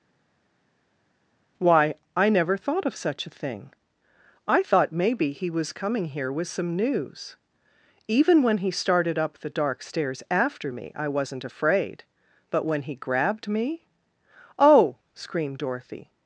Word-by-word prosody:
"Why, 160 Hz, -4 st, +5 dB, 0.2 s
I 195 Hz, +4 st, +5 dB
never 190 Hz, -1 st, +3 dB
thought 285 Hz, -, -2 dB
of -, -, -3 dB
such -, -, -5 dB
a -, -, -19 dB
thing. -, -, -8 dB, 0.8 s
I 385 Hz, -, +4 dB
thought 385 Hz, -, +3 dB
maybe 175 Hz, -, 0 dB
he 175 Hz, +4 st, -5 dB
was 160 Hz, -2 st, -3 dB
coming 200 Hz, -1 st, -3 dB
here 140 Hz, -3 st, -5 dB
with 165 Hz, +5 st, -4 dB
some 175 Hz, -2 st, -4 dB
news. 260 Hz, -, -3 dB, 0.7 s
Even 300 Hz, +8 st, +6 dB
when 220 Hz, -4 st, +3 dB
he 190 Hz, -1 st, -2 dB
started 175 Hz, -3 st, +1 dB
up 155 Hz, -1 st, -3 dB
the 150 Hz, -, -8 dB
dark 145 Hz, -5 st, -3 dB
stairs 135 Hz, -6 st, -5 dB
after 180 Hz, -, 0 dB
me 120 Hz, -1 st, -11 dB
I 150 Hz, 0 st, -3 dB
wasn't 140 Hz, -2 st, -4 dB
afraid. -, -, -1 dB, 0.5 s
But -, -, 0 dB
when 150 Hz, -3 st, -2 dB
he 145 Hz, -1 st, -8 dB
grabbed 190 Hz, -, -1 dB
me" 235 Hz, +10 st, -2 dB, 0.8 s
"Oh!" 290 Hz, +1 st, +8 dB, 0.2 s
screamed 145 Hz, -6 st, -6 dB
Dorothy. 130 Hz, -3 st, -8 dB
170 Hz, 145 wpm, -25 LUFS, 145-215 Hz, 0.8 s, Oh